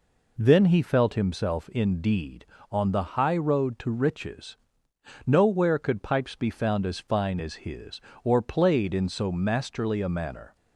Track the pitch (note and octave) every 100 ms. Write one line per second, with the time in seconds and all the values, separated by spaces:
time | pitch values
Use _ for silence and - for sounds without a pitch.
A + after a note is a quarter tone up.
0 | _ _ _ - A2+ E3+ F#3+ F3 - C3
1 | A#2 - F#2+ F2 G2 E2 - B2+ G#2 F2
2 | F#2+ G#2 C#2+ B1+ - - - G#2 G2+ G2
3 | F2+ - C#3 F3 D3+ C#3+ C3+ A#2 B2+ A#2
4 | C#3+ D#3+ - - - - _ _ _ _
5 | - - - D3+ G#3 F#3 F3 D#3+ - A2
6 | - C3+ C3 - A#2 - A2+ G#2 F#2+ F2+
7 | _ G#2+ G2 F2+ D#2+ - - B1+ - -
8 | - - A#2 A#2+ - - F3+ D3 F#2+ F#2+
9 | F#2 - G2+ F2 G2 A#2+ - - A2+ G#2+
10 | F#2+ F2 D#2 B1 A1 _ _